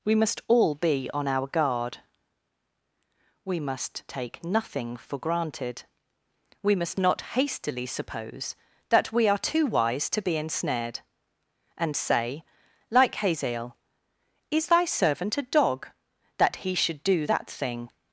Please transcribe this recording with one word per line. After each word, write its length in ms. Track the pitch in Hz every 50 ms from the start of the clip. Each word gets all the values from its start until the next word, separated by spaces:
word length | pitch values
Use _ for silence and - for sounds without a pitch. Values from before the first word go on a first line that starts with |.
| _
We 120 | 214 220
must 260 | 220 220 208 - - _
all 280 | - 233 240 214 165 147
be 340 | 147 - 165 147 135 131 - -
on 140 | 147 143
our 200 | 139 135 131 131
guard. 520 | 131 - 165 151 135 123 120 120 120 - - _ _ _ _ _ _ _ _ _ _ _ _ _ _ _ _ _ _ _ _ _ _ _ _ _ _ _ _ _
We 140 | 190 180 170
must 480 | 147 139 131 131 - - _ - _
take 360 | - - 139 123 120 - - -
nothing 540 | 165 190 220 - - - 139 120 117 120
for 220 | 123 - _ - 131
granted. 640 | - 160 170 170 170 151 - - 131 123 120 - - _ _ _ _ _ _ _ _ _ _ _ _ _ _ _ -
We 120 | 202 208
must 220 | 185 170 - -
not 240 | - 185 185 - -
hastily 640 | - - - 240 285 269 - - - 151 127 123 127
suppose 720 | 127 - - 151 - - 117 110 117 123 127 - - - _ _ _ _ _ _ _
that 220 | - 208 220 -
we 160 | 220 240 226
are 100 | 208 202
too 280 | 202 - - - 320 311
wise 440 | 240 156 127 113 113 120 147 - -
to 100 | - 180
be 160 | 180 180 165
ensnared, 640 | 156 151 156 - - - 160 131 117 117 120 117 - _ _ _ _ _ _ _ _ _ _ _ _ _ _ _
and 180 | - 170 156 147
say, 480 | - - - 139 120 117 120 135 160 - _ _ _ _ _ _ _ _ _
like 260 | 220 247 262 - -
Hazael," 600 | - 220 190 165 - - 123 120 117 117 123 - _ _ _ _ _ _ _ _ _ _ _ _ _ _ _
Is 180 | - 320 311
Thy 180 | - 339 339 359
servant 540 | 339 - - 196 160 143 - - 208 - 285
a 40 |
dog, 460 | 254 _ - 311 240 147 131 131 - - _ _ _ _ _ _ _ _ _ -
that 180 | 175 - -
he 180 | - - 185 185
should 300 | - - - 160 143 _
do 220 | 190 190 165 151
that 240 | 151 160 - - -
thing 420 | - - 147 123 120 120 120 120 _ _ _ _